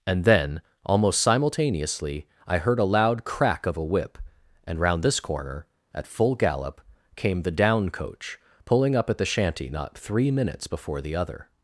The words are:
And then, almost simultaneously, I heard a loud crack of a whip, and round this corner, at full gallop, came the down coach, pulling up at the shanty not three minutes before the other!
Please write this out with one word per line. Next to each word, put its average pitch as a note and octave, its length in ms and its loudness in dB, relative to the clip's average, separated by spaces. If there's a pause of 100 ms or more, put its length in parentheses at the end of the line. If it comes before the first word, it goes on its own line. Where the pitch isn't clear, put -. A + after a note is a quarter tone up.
And F#2 200 0
then, D#2+ 360 4 (240)
almost G2+ 360 4
simultaneously, A2+ 1040 0 (200)
I F2+ 100 0
heard G#2+ 220 0
a A2 40 4
loud A2 400 2
crack - 420 0
of D#2+ 120 -2
a D#2+ 60 -4
whip, E2 340 -2 (480)
and E2+ 140 -6
round E2+ 240 2
this C#3 160 2
corner, C#2 480 -8 (260)
at - 140 -8
full A#2+ 280 2
gallop, C#2+ 460 -2 (340)
came F2+ 280 0
the F2+ 80 0
down G2+ 380 2
coach, - 500 -10 (260)
pulling C3+ 300 4
up A#2 140 2
at A2 80 0
the G2 80 0
shanty F2 440 -2
not C#2+ 280 -8
three B2 340 0
minutes C3 360 -2
before - 360 -6
the D2+ 140 -6
other! E2+ 340 -6 (140)